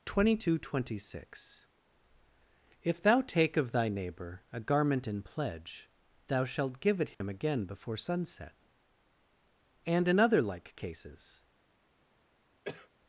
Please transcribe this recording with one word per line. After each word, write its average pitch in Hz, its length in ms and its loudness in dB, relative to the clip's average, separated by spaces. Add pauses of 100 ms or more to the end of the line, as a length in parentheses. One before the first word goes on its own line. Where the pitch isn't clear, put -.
Twenty 214 360 2
two 165 180 2
twenty 120 680 -6
six: - 440 -14 (1120)
"If 165 200 -2
thou 240 200 6
take 165 340 2
of 127 160 2
thy 117 160 2
neighbor 90 640 -6
a 120 80 -6
garment 143 460 2
in 104 160 -4
pledge, 90 680 -8 (380)
thou 131 160 0
shalt 127 360 -4
give 202 200 0
it 156 100 -2
him 98 200 -6
again 117 360 -2
before 107 320 -8
sunset"; 175 560 -6 (1300)
and 175 220 2
in 180 100 6
other 214 240 6
like 95 340 -6
cases. - 680 -12 (1700)